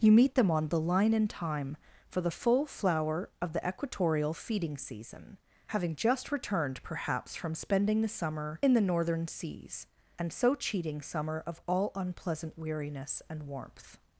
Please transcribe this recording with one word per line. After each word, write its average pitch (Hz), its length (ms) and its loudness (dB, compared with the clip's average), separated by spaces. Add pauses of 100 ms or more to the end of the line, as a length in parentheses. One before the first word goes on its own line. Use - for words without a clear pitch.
You 214 100 10
meet 240 220 10
them 208 160 4
on 156 200 0
the 165 100 0
Line 180 340 2
in 220 140 2
time 151 500 -4 (320)
for 185 120 0
the 170 100 0
full 254 360 2
flower 160 640 0 (120)
of 170 100 -4
the - 160 -2
Equatorial 160 640 0
feeding 165 460 -4
season, - 580 -12 (320)
having 175 260 0
just - 380 0
returned, 160 500 -2
perhaps, - 540 -6
from 160 180 -4
spending 202 500 0
the 220 60 0
summer 156 540 -4
in 269 120 6
the 233 60 6
Northern 170 460 2
seas, - 640 -10 (280)
and 170 160 -4
so 254 220 4
cheating 160 480 -4
summer 156 460 -4
of 165 200 -8
all 185 280 2
unpleasant 175 600 -4
weariness 151 720 -6
and 156 200 -8
warmth. - 500 -12 (240)